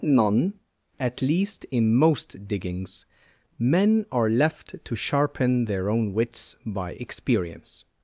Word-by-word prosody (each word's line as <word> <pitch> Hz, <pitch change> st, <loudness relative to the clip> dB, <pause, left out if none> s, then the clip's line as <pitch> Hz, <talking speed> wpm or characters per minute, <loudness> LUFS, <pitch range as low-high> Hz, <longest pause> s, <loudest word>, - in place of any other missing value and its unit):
"None; 130 Hz, -, +3 dB, 0.4 s
at 125 Hz, -1 st, -3 dB
least 185 Hz, +10 st, 0 dB
in 115 Hz, -3 st, +3 dB
most 125 Hz, -8 st, +2 dB
diggings 95 Hz, -2 st, -5 dB, 0.5 s
men 200 Hz, -, +4 dB
are 115 Hz, -3 st, +2 dB
left 155 Hz, +10 st, +1 dB
to 115 Hz, -, -4 dB
sharpen 125 Hz, -1 st, +1 dB
their 100 Hz, -1 st, -2 dB
own 110 Hz, -3 st, 0 dB
wits 115 Hz, +1 st, +1 dB
by 95 Hz, -5 st, -4 dB
experience. 85 Hz, -2 st, -3 dB
120 Hz, 120 wpm, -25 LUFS, 105-145 Hz, 0.5 s, men